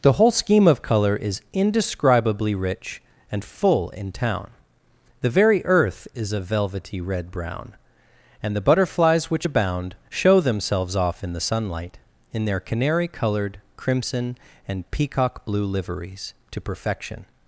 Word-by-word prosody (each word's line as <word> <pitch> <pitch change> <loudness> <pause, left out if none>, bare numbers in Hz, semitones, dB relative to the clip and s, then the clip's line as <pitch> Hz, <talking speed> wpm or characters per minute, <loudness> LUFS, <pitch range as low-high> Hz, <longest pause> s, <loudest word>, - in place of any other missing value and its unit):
The 140 - +7
whole 225 - +6
scheme 210 -3 +5
of 150 -7 +6
colour 105 -2 +2
is 105 -2 -5
indescribably 125 - +2
rich 95 -1 -5 0.3
and 105 -1 -4
full 195 -4 +1
in 100 -2 -9
town. - - -3 0.7
The 125 - +2
very 200 - +5
earth 180 -3 +2
is 110 -4 -5
a 105 - -1
velvety 100 -1 -3
red 90 -1 -5
brown, 90 -1 -9 0.7
and 105 -1 -3
the 105 -2 -3
butterflies 165 -2 +4
which 160 +1 -2
abound 90 - -1
show 190 +1 +6
themselves 100 - -1
off 90 0 -1
in 90 - -6
the 85 - -7
sunlight, 90 -3 -3 0.4
in 110 -1 -3
their 95 -3 -1
canary 150 - 0
coloured, 105 - -3 0.2
crimson, 125 -1 -2 0.3
and 95 -2 -6
peacock 135 -4 -1
blue 105 -1 -2
liveries, 95 -1 -6 0.2
to - - -6
perfection. - - -6
105 Hz, 145 wpm, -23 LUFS, 95-150 Hz, 0.7 s, The